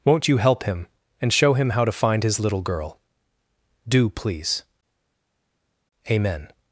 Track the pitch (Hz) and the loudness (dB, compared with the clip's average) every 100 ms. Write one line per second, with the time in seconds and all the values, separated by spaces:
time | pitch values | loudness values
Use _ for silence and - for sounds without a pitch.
0 | - 156 156 131 127 127 - 90 87 _ | 2 2 2 2 2 0 -4 -8 -12 _
1 | _ _ 120 - 147 135 135 113 113 - | _ _ -2 2 2 4 0 0 -2 0
2 | 113 110 110 104 107 98 92 85 76 - | 0 0 0 -2 -2 -2 -4 -6 -8 -14
3 | _ _ _ _ _ _ _ _ 113 131 | _ _ _ _ _ _ _ _ 0 2
4 | 113 - 113 82 78 - _ _ _ _ | 2 -2 -8 -6 -6 -8 _ _ _ _
5 | _ _ _ _ _ _ _ _ _ _ | _ _ _ _ _ _ _ _ _ _
6 | - 107 104 80 76 _ _ | -2 0 0 -4 -12 _ _